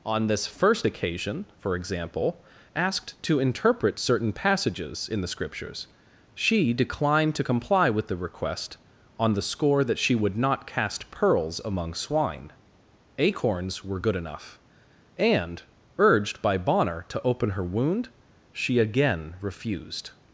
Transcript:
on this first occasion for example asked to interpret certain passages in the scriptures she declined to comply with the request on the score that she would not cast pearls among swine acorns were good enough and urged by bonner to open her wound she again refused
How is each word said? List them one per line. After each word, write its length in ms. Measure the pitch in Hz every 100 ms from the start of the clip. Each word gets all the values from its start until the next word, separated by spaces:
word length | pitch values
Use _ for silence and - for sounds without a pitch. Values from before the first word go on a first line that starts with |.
on 220 | 110 110
this 220 | 110 104 -
first 400 | - 196 220
occasion 640 | 110 - 90 87 - 139 208 _
for 180 | 98
example 680 | 90 90 87 85 - 135 170 - - -
asked 460 | - 185 190 - -
to 180 | - 147
interpret 580 | 131 120 - - 104 -
certain 340 | - 117 110
passages 760 | - 98 98 - 90 76 78 -
in 120 | 104
the 60 | 87
scriptures 640 | - 80 - 85 - - _ _ _ _
she 380 | - - 220 127
declined 640 | 120 123 - 147 151 156
to 80 | 147
comply 480 | 139 120 - 196 160
with 200 | 107 -
the 80 | 90
request 600 | 90 - 78 78 - - _ _ _ -
on 140 | 113
the 100 | 101
score 400 | - - 143 139
that 160 | 123 -
she 160 | -
would 220 | 120 104 101
not 300 | 135 135 -
cast 440 | - 107 - -
pearls 500 | - 208 113 80 87
among 300 | 107 95 85
swine 580 | 80 - 151 123 71 71 - _ _ _ _ _ -
acorns 640 | 165 - 123 90 92 -
were 160 | 95 95
good 200 | 110 92
enough 420 | 82 76 - - _ _ _ _ _ -
and 460 | 214 185 85 87 - _ _ -
urged 460 | 208 120 101 -
by 140 | 107 98
bonner 480 | 92 190 113 85 -
to 160 | -
open 280 | 127 120 110
her 120 | 95
wound 460 | 87 98 139 208 240 _ _ _ _
she 280 | - - 120
again 560 | 110 113 143 85 78 90
refused 720 | 98 - 120 90 82 - - - _